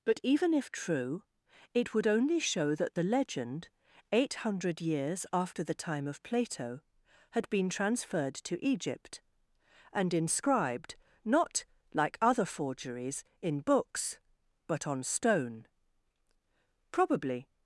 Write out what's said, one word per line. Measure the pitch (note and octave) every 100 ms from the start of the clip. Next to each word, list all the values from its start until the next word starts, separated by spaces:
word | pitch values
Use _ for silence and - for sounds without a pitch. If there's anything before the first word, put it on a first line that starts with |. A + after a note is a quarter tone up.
but | - A3
even | B3 C#4+ F4
if | D#4 -
true, | - - D3+ B2+ F3 _ _ _ - -
it | A#3+ A#3+
would | A3 G#3+
only | G#3+ C#4 E4+
show | - F#3 D3
that | D3+ F3+
the | -
legend, | F3+ B3+ C4+ C#3+ A#2+ D3 - _ _ - _
eight | G#3+ - -
hundred | A3+ G3 F3+ D#3+
years | E3 D3+ C#3 F#3 -
after | F3+ F3+ -
the | E3
time | D#3+ - D3 C#3+
of | C#3+
Plato, | - A#3+ A#3+ - A#2+ B2+ _ _ _ - _
had | A#3+ -
been | G#3 F#3
transferred | - G3+ A#3+ - F3+ C#3
to | - - F3
Egypt, | C4+ A3 - A#2+ - - _ _ _ _ _ - -
and | G#3 F#3
inscribed, | F3 D#3+ - C#4 C4 D3 B2 - - _ _
not, | G#3+ C#4+ E4+ - - _ _
like | D#3 D3+ -
other | A3+ A#3+
forgeries, | F3+ - C#3+ C3 C3+ B2 B2+ - - _
in | F3+ C#3+
books, | D3 C#4 - - - - _ _ _ _ -
but | D3+ D#3
on | C3
stone. | B2+ - A#3+ G3 A#2+ A2+ - _ _ _ _ _ _ _ _ _ _ _ _
Probably | - F#4 A3+ C3+ B2 - _